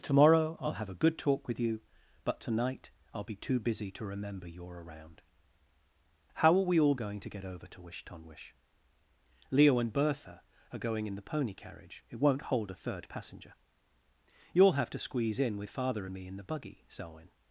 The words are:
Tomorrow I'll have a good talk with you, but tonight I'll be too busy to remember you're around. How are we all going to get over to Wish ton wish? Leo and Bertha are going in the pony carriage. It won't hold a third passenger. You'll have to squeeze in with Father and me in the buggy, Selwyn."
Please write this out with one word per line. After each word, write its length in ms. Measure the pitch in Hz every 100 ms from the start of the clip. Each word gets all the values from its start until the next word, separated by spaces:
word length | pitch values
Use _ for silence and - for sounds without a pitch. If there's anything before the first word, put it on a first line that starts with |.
Tomorrow 560 | - 139 151 160 156 165
I'll 200 | 147 170
have 100 | 98
a 60 |
good 220 | 87 160 160
talk 300 | - 139 -
with 120 | 117
you, 220 | 117 110 _ - _ _
but 160 | - -
tonight 500 | - 113 127 135 - _ _
I'll 100 | 110
be 120 | 101
too 240 | 104 - 127
busy 320 | 113 107 98
to 140 | -
remember 420 | 104 101 101 98 87
you're 340 | 85 87 87
around. 400 | 82 78 80 82 _ _ _ _ _ _ _ _ _ _ _
How 200 | - 160 185
are 80 |
we 140 | 180 175
all 160 | 147
going 240 | 131 107 101
to 100 | 104
get 160 | 101
over 220 | 92 90 90
to 140 | -
Wish 220 | 87 -
ton 220 | - 85
wish? 300 | 80 78 - _ _ _ _ _ _ _ _ _ -
Leo 260 | 135 147 123
and 160 | 117
Bertha 480 | 107 151 139 - 87 _ _ _
are 80 | 117
going 260 | 117 110
in 80 | 107
the 80 | 98
pony 320 | - 156 123
carriage. 500 | 95 95 85 85 - _
It 60 |
won't 280 | 117 143 135
hold 280 | - 127 101
a 40 |
third 340 | 90 - 95 -
passenger. 440 | 117 - 95 101 - _ _ _ _ _ _ _ _ -
You'll 180 | 170 196
have 180 | 139 123
to 100 | 135
squeeze 400 | - 123 113 107
in 160 | 127
with 140 | 101 104
Father 380 | - 131 110
and 100 | 95
me 140 | 95 92
in 100 | 98
the 60 |
buggy, 420 | 101 151 113 - _
Selwyn." 420 | - 87 80 80 _ _